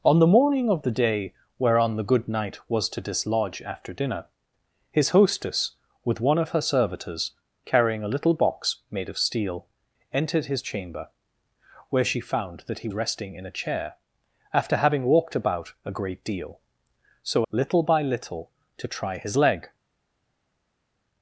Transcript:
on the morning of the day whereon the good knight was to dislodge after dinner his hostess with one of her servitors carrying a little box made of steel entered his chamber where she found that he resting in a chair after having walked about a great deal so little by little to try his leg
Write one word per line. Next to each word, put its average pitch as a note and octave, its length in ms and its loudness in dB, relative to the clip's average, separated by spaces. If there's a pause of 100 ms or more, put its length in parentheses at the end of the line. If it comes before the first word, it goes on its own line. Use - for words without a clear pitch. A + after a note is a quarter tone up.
on D3+ 140 6
the E3 100 8
morning C4 440 6
of D#3+ 100 0
the B2+ 100 -2
day A2 400 0 (280)
whereon A#2 360 2
the G#2+ 80 -2
good B2 240 2
knight G#2+ 300 -4 (100)
was A2+ 220 0
to - 120 -8
dislodge G#2+ 600 -2
after - 320 -10
dinner G#2+ 320 -4 (640)
his D3 200 2
hostess - 640 2 (300)
with A#2 160 0
one C#3+ 200 2
of D#3+ 100 -2
her D#3+ 120 -2
servitors F#2 720 -2 (320)
carrying A2+ 380 2
a G#2 40 -4
little C#3+ 260 0
box - 440 0 (120)
made G2 200 -6
of E2+ 80 -10
steel F#2 500 -4 (440)
entered D3+ 340 -2
his C3 180 -6
chamber F2 460 -10 (800)
where B2+ 140 2
she B2 160 -2
found G2+ 420 -6
that - 180 -8
he A2+ 140 -8
resting G2+ 420 -6
in F#2 120 -12
a F2 40 -8
chair F2+ 440 -6 (580)
after C#3 240 0
having D3 280 2
walked D#3+ 300 4
about F#2 380 -2 (140)
a G#2+ 40 -6
great F#2+ 320 -6
deal F2+ 380 -8 (640)
so A#2 300 0
little C#3 320 2
by D#3 180 4
little A2+ 480 -4 (260)
to - 120 -8
try F#2+ 300 -6
his G#2 180 -4
leg C3 320 2 (1500)